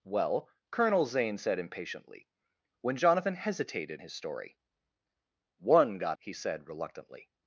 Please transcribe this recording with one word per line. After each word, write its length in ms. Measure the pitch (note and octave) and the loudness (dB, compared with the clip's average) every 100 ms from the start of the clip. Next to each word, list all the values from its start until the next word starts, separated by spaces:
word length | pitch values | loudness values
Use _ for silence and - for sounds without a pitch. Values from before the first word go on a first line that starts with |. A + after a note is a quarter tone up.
"Well?" 460 | F#2+ G2+ D#2+ A2 - _ _ | 0 0 2 0 -4 _ _
Colonel 340 | - A3+ G3 | 2 4 4
Zane 320 | C3 B2+ A2+ G2+ | 2 2 0 0
said 220 | A2 F#2 | 0 -2
impatiently, 680 | F2 - E2+ - - G1+ _ _ _ _ _ _ | -4 -8 -8 -10 -12 -20 _ _ _ _ _ _
when 140 | B2 | -4
Jonathan 400 | C3 E3+ F3+ F#3+ | 4 6 6 0
hesitated 640 | F#3 G#3+ F#3 - - D#2 D2+ | -4 -4 -4 -4 -4 -6 -10
his 140 | E2 | -12
story. 440 | - D#2+ B1+ G1+ _ _ _ _ _ _ _ _ _ _ _ | -10 -8 -8 -10 _ _ _ _ _ _ _ _ _ _ _
"One 400 | F#2 E3 C3+ F#2+ | 6 6 6 0
got," 200 | E2+ D2+ | -4 -4
he 140 | - | -8
said 340 | F2+ G2+ D#2+ D2+ | -6 -6 -6 -8
reluctantly. 640 | D#2 D#2+ - - B1+ - _ | -8 -8 -10 -16 -20 -20 _